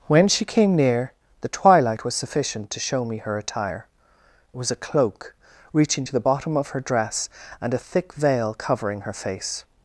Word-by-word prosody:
'When 160 +5 +7
she 225 +3 +3
came 210 -4 +4
near, 130 -3 +2 0.3
the - - -5
twilight 155 - +6
was 120 0 -3
sufficient 110 -8 -3
to - - -5
show 130 -3 -1
me 115 -1 -6
her 105 -1 -5
attire: 105 - -6 0.6
it - - -17
was 125 -1 -2
a - - -6
cloak - - -1 0.4
reaching 150 -3 +3
to 130 - -9
the 125 -2 -1
bottom 140 +4 +1
of 140 0 -1
her 135 - -5
dress, 120 -4 -1 0.3
and 120 +2 -3
a 125 - -2
thick 180 0 -3
veil 130 -8 +1
covering 110 -4 -3
her 105 -1 -8
face. 95 -1 -6
130 Hz, 190 wpm, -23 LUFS, 110-150 Hz, 0.6 s, When